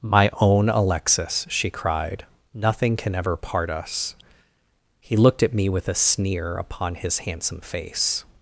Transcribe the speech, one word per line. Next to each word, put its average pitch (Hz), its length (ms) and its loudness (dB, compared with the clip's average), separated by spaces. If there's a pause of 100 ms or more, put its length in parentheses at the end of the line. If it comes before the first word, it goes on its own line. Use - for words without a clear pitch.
'My 104 280 4 (100)
own 101 300 6
Alexis,' 92 800 0
she - 200 -2
cried, 80 560 -4 (280)
'nothing 113 440 0
can 104 160 -2
ever 90 240 -2
part 85 340 -2
us.' - 460 -6 (840)
He - 160 -4
looked 120 280 6
at 120 100 0
me 98 160 2
with 92 180 -2
a - 60 -2
sneer 87 640 -2
upon 87 400 -6
his - 240 -4
handsome 82 420 -8
face. - 640 -6 (180)